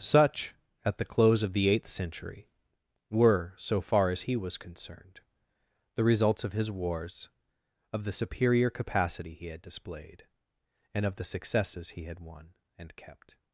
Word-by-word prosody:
Such, 150 +8 +4 0.3
at - - -1
the - - -3
close 110 -1 +5
of 100 -3 -2
the 100 -1 +4
eighth 105 +3 +3
century, 85 -3 -7 0.6
were, 110 -6 +5
so 105 -3 -1
far 100 -1 +3
as 90 0 -3
he 125 - -2
was 90 -6 -4
concerned, 85 +1 -15 0.7
the 115 - 0
results 110 -2 +4
of 105 - -5
his 110 0 -2
wars, 85 -3 -6 0.6
of 110 -1 -4
the 100 - -4
superior 120 +4 +2
capacity 90 -8 -3
he 85 - -14
had 85 0 -11
displayed, - - -12 0.7
and 105 - -2
of 100 -1 -3
the - - -6
successes 90 0 -2
he 85 - -11
had 85 +1 -11
won 80 0 -18 0.2
and 85 -2 -17
kept. - - -21
95 Hz, 160 wpm, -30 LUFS, 85-110 Hz, 0.7 s, close